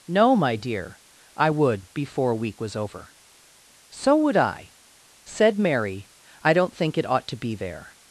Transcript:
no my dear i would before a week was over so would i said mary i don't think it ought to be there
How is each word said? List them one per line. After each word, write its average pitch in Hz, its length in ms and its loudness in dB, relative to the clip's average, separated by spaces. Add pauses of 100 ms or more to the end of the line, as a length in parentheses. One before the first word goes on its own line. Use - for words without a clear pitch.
no 220 280 4
my 135 200 2
dear 104 440 -8 (360)
i 151 140 2
would 135 460 0
before 135 380 -4
a 113 40 0
week 110 260 -6
was 107 160 -8
over 104 340 -10 (800)
so - 260 2
would 302 200 2
i 123 360 0 (520)
said 214 340 0
mary 110 520 -2 (320)
i 156 100 4
don't 180 220 2
think 160 220 -2
it 160 100 -2
ought 127 220 -2
to 127 80 -10
be 113 180 -6
there 90 440 -12 (120)